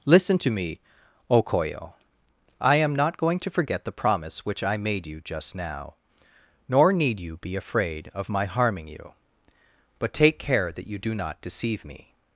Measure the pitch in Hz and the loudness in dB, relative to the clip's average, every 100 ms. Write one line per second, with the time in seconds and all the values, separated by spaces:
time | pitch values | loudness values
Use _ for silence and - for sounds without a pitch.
0 | - 180 - 190 131 104 87 - _ _ | 8 6 6 2 2 -2 -4 -8 _ _
1 | _ _ _ 120 - 92 78 - - _ | _ _ _ 4 4 0 -2 -6 -14 _
2 | _ _ _ _ _ _ 127 147 151 139 | _ _ _ _ _ _ 2 4 4 2
3 | 151 - 165 180 190 - 143 90 - - | 0 0 0 0 -2 -2 0 -2 -4 0
4 | 107 98 78 - 104 101 98 104 104 101 | 2 2 -2 -6 -6 -2 -2 -2 -2 -4
5 | 80 78 - 80 - 92 82 71 73 _ | -6 -12 -8 -4 -4 -6 -8 -8 -10 _
6 | _ _ _ _ _ _ - 131 175 190 | _ _ _ _ _ _ 0 4 4 4
7 | 143 104 82 82 92 92 - 113 90 80 | 0 -2 -6 -8 -6 -6 -2 -2 0 -6
8 | 85 98 98 98 98 101 120 92 78 76 | -10 -8 -4 -2 -2 0 0 0 -10 -14
9 | 76 _ _ _ _ _ _ _ _ _ | -16 _ _ _ _ _ _ _ _ _
10 | 117 - 151 - - 120 87 - - 101 | -6 4 4 4 -2 0 0 -6 -8 -6
11 | 113 110 82 73 87 - 117 107 73 71 | -4 -4 -6 -6 -6 -4 -2 -4 -8 -18
12 | - _ _ | -20 _ _